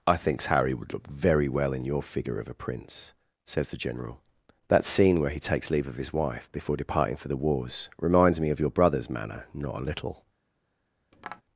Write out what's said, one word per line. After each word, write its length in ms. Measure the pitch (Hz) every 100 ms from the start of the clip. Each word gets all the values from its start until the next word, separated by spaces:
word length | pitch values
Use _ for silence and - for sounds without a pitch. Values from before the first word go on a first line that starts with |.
| -
"I 100 | 87
thinks 300 | - 67 -
Harry 260 | 73 65
would 200 | 62 -
look 140 | - -
very 400 | 71 90 78 71
well 260 | 65 69
in 120 | 65
your 160 | 65 71
figure 380 | - - 67 53
of 100 | 55
a 40 |
Prince," 600 | - - 60 - - - _ _ _
says 240 | - - 71
the 80 | 62
General. 420 | 65 60 58 60 _ _ _ _ _
"That 180 | 80
scene 340 | - - 98 87
where 100 | 71
he 100 | 69
takes 300 | - 73 -
leave 180 | 76 69
of 100 | 62
his 140 | 69
wife 380 | 78 76 58 -
before 260 | 76 - 73
departing 400 | - 78 58 69
for 100 | 69
the 100 | 67
wars 520 | 76 69 62 - - -
reminds 400 | 85 90 90 82
me 100 | 78
of 100 | 73
your 120 | 73
brother's 380 | - 87 71 58
manner 360 | 62 53 53 -
not 220 | 73 71
a 80 | -
little." 400 | 65 - - - _ _ _ _ _ _ _ _ _ _ - - _